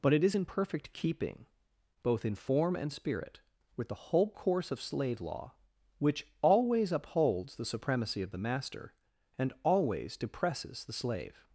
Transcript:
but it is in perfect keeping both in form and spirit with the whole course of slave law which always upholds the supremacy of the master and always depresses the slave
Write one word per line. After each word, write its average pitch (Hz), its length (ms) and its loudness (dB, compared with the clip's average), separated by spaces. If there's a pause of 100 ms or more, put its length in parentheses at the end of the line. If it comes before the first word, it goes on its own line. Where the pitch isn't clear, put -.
but 143 120 4
it 151 100 4
is 196 120 2
in 196 120 2
perfect - 500 -4
keeping - 520 -4 (580)
both 120 200 2
in 107 120 0
form 160 400 0
and 147 160 -4
spirit - 500 -6 (340)
with 120 120 -4
the - 220 -10
whole 208 220 4
course 180 400 0
of 123 100 -4
slave 131 380 -2
law - 360 -8 (420)
which 147 340 0 (100)
always 220 500 4
upholds 139 640 0
the 123 100 -6
supremacy 117 560 -2
of 95 80 -4
the 95 80 -8
master 120 560 -6 (440)
and 131 160 0 (100)
always 120 520 2
depresses - 720 -4
the - 100 -12
slave - 500 -6 (100)